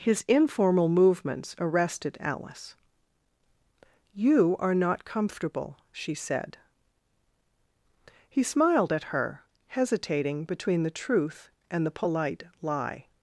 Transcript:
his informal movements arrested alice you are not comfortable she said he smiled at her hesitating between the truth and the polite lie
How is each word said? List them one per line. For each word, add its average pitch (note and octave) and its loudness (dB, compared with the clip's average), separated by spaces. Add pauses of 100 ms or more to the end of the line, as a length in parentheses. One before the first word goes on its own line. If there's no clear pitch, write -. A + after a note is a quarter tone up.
his G#3+ 0
informal G3 4
movements F3 2
arrested E3+ -2
alice - -10 (1400)
you G3+ 4
are F#3 0
not F3+ 0
comfortable F3 -6 (140)
she - -8
said - -6 (1700)
he - -2
smiled D4+ 2
at D#3 -4
her C3 -4 (240)
hesitating D3+ -2
between E3 -2
the D#3+ 0
truth D#3+ -2 (200)
and E3 -2
the D#3 -2
polite D#3+ -4 (160)
lie C#3+ -6 (160)